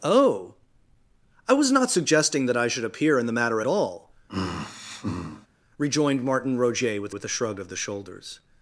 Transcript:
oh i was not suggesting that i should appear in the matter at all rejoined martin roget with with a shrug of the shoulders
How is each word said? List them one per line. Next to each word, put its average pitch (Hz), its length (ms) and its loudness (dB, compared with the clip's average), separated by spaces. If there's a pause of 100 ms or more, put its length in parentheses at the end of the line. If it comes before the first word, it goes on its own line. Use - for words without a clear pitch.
oh 143 520 2 (920)
i 240 60 6
was 277 180 4
not 262 200 4
suggesting 151 540 2
that 123 120 2
i 120 100 2
should 117 180 -2
appear 147 340 2
in 117 60 0
the 117 80 -2
matter 117 280 0
at 107 80 0
all 131 460 -2 (1700)
rejoined 143 440 2
martin 131 340 0
roget 117 440 0
with 101 140 -8
with 101 140 -10
a 107 40 -8
shrug 110 300 -4
of 92 100 -12
the 92 80 -10
shoulders 98 600 -10 (240)